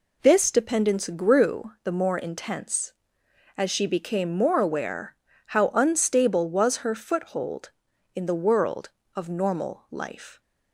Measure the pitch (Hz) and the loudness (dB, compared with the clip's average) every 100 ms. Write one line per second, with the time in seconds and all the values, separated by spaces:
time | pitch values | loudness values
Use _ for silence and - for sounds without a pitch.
0 | _ _ 254 381 - 240 226 233 208 196 | _ _ 6 6 4 0 0 0 0 0
1 | - 170 180 277 202 - 220 _ 190 180 | -6 -2 4 4 4 0 -12 _ -6 -2
2 | 185 180 170 170 - 165 - - - _ | -2 -2 -6 -10 -8 -10 -6 -8 -8 _
3 | _ _ _ _ _ - 196 - 202 175 | _ _ _ _ _ -6 -4 -2 0 -2
4 | - 208 175 175 262 349 185 151 104 87 | -2 -4 -2 0 2 2 0 -2 -4 -6
5 | - _ _ _ _ 214 208 - 285 330 | -10 _ _ _ _ 2 2 2 2 0
6 | - 254 247 185 170 180 233 247 233 220 | 2 2 4 2 0 2 0 0 -6 -6
7 | - 330 - 160 127 - - _ _ _ | -4 -6 -4 -8 -6 -8 -14 _ _ _
8 | _ - 180 170 185 226 123 - - _ | _ -8 -4 0 2 2 2 -4 -12 _
9 | _ - 170 175 196 175 143 - _ - | _ -10 -8 -2 -2 -2 -6 -10 _ -10
10 | - - - - _ _ _ | -10 -10 -20 -20 _ _ _